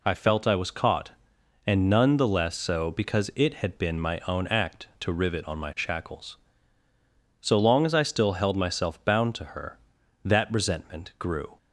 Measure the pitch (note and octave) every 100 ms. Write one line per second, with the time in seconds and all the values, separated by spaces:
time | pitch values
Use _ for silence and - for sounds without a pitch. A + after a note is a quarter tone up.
0 | G2+ F2+ A2+ G#2+ A#2 G2 F2+ - A#2+ E2+
1 | - - _ _ _ _ - G2 F#2 G#2
2 | C3 C#3+ B2 F#2+ E2 - - E2 E2 E2
3 | G2+ A2 G2+ - D3+ - G2 - E2+ E2
4 | E2 E2 - F#2 F#2 A2 F2 - - _
5 | - E2+ F2+ E2 D2+ D#2 D2 - - E2
6 | - D2+ - - _ _ _ _ _ _
7 | _ _ _ _ - G#2+ A2 C3 D#3+ D#3
8 | D3 - G#2 F2 G2+ G2 F2+ - E2+ -
9 | - G#2+ A#2 A2+ E2 - - - _ _
10 | _ _ F#2+ G#2 A2 A2+ G2 E2 - D#2+
11 | F2 _ F2+ D#2 D2 - _